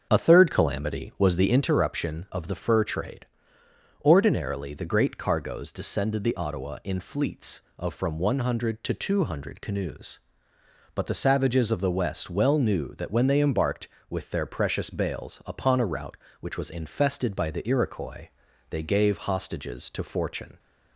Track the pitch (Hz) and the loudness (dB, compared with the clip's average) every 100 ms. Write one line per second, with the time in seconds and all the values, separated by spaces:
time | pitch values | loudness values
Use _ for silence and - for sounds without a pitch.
0 | _ 104 - 175 185 - 78 65 73 76 | _ 2 8 8 8 4 2 0 -4 -4
1 | - _ 95 87 92 123 139 131 78 - | -8 _ 4 4 4 4 2 2 0 0
2 | 80 78 98 87 80 95 - 113 107 - | -4 -6 -6 -8 -6 -6 2 2 2 -4
3 | - - - _ _ _ _ _ _ _ | -8 -14 -20 _ _ _ _ _ _ _
4 | 143 180 202 107 67 69 71 71 85 104 | 6 6 6 2 0 -4 -6 -6 0 2
5 | 135 - - 82 71 60 73 - 87 - | 2 -2 -2 0 -2 -6 -8 -4 -2 0
6 | 107 107 110 107 76 73 67 67 98 92 | 0 0 -2 -2 -4 -4 -8 -8 -4 -4
7 | - 143 131 - - - _ - 90 - | -4 -4 -4 -4 -6 -6 _ -6 -6 -2
8 | 87 78 92 135 123 117 117 110 - 110 | -4 0 0 0 0 0 -2 -4 -6 -4
9 | - 202 120 73 69 - - 101 87 - | -2 0 0 -4 -8 -10 -6 -4 -4 -8
10 | - - _ _ _ _ _ _ _ - | -12 -12 _ _ _ _ _ _ _ -6
11 | - 101 135 135 131 127 110 101 92 90 | -2 2 2 4 2 2 2 2 0 0
12 | 85 - - 87 127 151 117 95 65 - | -2 -2 -4 0 2 2 2 0 -2 -6
13 | - 113 131 143 147 98 73 - - _ | -2 0 2 2 2 2 0 -2 -12 _
14 | _ 85 - 87 78 - 101 - 92 - | _ -8 -2 -4 -4 -2 -2 0 -4 -2
15 | 90 67 - - - - 135 127 107 80 | -4 -4 -10 -12 -12 -2 0 2 0 -2
16 | - - - _ 87 - 82 85 80 - | -6 -14 -20 _ -8 -4 -4 -4 -8 0
17 | 143 - 117 95 80 78 113 131 104 - | 0 2 -2 0 -2 -2 -2 0 0 -4
18 | 65 - 85 _ _ _ _ 80 80 101 | -10 -10 -16 _ _ _ _ -6 0 4
19 | 104 101 - 92 - 80 67 62 - - | 4 2 -2 -2 -2 -6 -8 -8 -8 -6
20 | 87 92 82 - - - _ _ _ | -4 -2 -4 -6 -12 -18 _ _ _